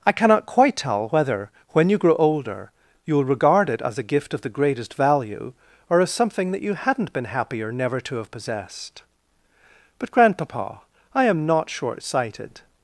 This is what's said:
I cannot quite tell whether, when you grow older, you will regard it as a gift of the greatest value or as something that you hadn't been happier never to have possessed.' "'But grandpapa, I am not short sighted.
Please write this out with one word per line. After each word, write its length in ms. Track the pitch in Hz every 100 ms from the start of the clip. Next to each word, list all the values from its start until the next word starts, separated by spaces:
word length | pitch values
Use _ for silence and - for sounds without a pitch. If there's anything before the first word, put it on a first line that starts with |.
I 60 | -
cannot 340 | 196 220 214
quite 300 | - - 269
tell 340 | - 139 104 110
whether, 440 | 156 135 104 104 _ _
when 180 | 160 170
you 80 | 202
grow 180 | 175 160
older, 560 | 156 156 113 98 98 _ _ _ -
you 100 | 147
will 100 | 131
regard 440 | 127 147 190 180
it 120 | 117
as 160 | - 113
a 60 |
gift 300 | 107 143 -
of 80 | 147
the 80 | 131
greatest 440 | 110 143 127 113
value 600 | - 139 147 110 101 117 _ _ _ _
or 100 | 175
as 120 | 180
something 400 | - 233 - 185
that 100 | 190
you 120 | 208
hadn't 380 | 208 269 269 196
been 140 | 139 117
happier 460 | 127 113 117 110
never 280 | 123 127 127
to 140 | - 123
have 160 | 107
possessed.' 720 | 120 117 107 90 - - - _ _ _ _ _ _ _ _ _ _
"'But 140 | -
grandpapa, 680 | - 226 - 156 127 101 - _ _ _
I 120 | 262 254
am 200 | 170 156
not 240 | 160 -
short 340 | - 123 -
sighted. 580 | - 135 117 101 107 - _ _